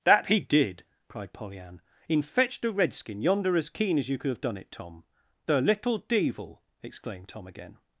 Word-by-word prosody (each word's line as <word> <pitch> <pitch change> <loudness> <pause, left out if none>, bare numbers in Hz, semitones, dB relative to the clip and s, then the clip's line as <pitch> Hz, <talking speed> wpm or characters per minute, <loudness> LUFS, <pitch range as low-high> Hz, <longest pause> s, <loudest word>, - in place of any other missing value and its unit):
"That - - +7
he 215 +2 +5
did!" 140 - +2 0.2
cried - - -11
Polly 100 -2 -11
Ann, 90 -1 -16 0.3
"in 155 -2 +3
fetched 245 - 0
a 230 - +1
redskin 165 - -2
yonder 185 0 +2
as 155 -3 0
keen 175 0 0
as 135 -2 -1
you 135 - -1
could 135 +2 -4
have 125 - -4
done 105 - -3
it, 95 - -16
Tom." 85 -1 -14 0.4
"The 145 -4 +3
little 215 - +1
deevil!" 105 - -2 0.2
exclaimed 90 0 -11
Tom 100 -3 -13
again. 95 - -16
145 Hz, 195 wpm, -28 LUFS, -, 0.4 s, That